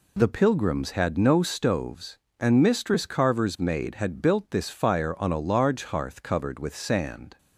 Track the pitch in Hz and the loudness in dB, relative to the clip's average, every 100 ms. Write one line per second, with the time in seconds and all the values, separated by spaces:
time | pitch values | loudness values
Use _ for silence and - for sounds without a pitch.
0 | _ - 113 - 202 190 98 71 67 - | _ 0 0 4 2 4 0 -2 -4 -2
1 | 87 82 113 165 175 - 131 82 62 71 | 0 2 4 4 2 -2 0 0 -4 -12
2 | - - _ _ 117 120 185 240 - 190 | -18 -20 _ _ 4 6 6 2 -2 -2
3 | - - 131 117 107 90 87 80 60 - | -2 0 0 2 -2 -2 -2 -2 -4 -4
4 | 101 69 156 208 - 98 - - 120 87 | -6 0 0 0 -2 -4 -4 -2 0 0
5 | 78 85 98 80 78 110 135 131 - 82 | -2 -2 -2 -2 0 0 0 -2 -6 -6
6 | 65 - - 85 69 64 73 - - 104 | -6 -10 -4 -2 -2 -8 -8 -8 -4 -2
7 | 71 58 62 - _ | -2 -10 -18 -20 _